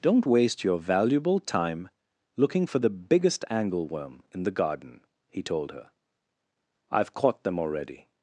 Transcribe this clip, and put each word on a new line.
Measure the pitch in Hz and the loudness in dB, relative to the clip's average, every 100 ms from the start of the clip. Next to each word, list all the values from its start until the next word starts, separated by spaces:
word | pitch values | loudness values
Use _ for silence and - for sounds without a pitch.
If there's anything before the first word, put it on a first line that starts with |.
"Don't | 156 247 147 | 4 4 4
waste | 120 120 - | 4 4 0
your | 95 87 | 0 0
valuable | 82 92 113 143 160 190 | 2 2 2 2 0 -2
time | - 92 85 82 90 _ _ _ _ - | -2 -2 -2 -4 -12 _ _ _ _ 0
looking | 139 185 175 | 2 2 0
for | 131 | 0
the | 117 | 0
biggest | 95 90 175 175 - - | -2 2 2 4 -2 -4
angleworm | 113 104 90 80 78 69 65 _ | -2 -2 -2 -4 -6 -10 -16 _
in | 92 | -4
the | 92 | -4
garden!" | 95 80 73 65 60 _ _ _ | 0 -2 -2 -10 -20 _ _ _
he | - | -12
told | - 82 71 | -4 -4 -4
her. | 67 58 _ _ _ _ _ _ _ _ _ _ | -12 -20 _ _ _ _ _ _ _ _ _ _
"I've | - 101 | -2 -2
caught | - 135 - | 0 0 0
them | 98 87 | -6 -4
already." | 80 76 69 65 _ _ | -4 -4 -8 -14 _ _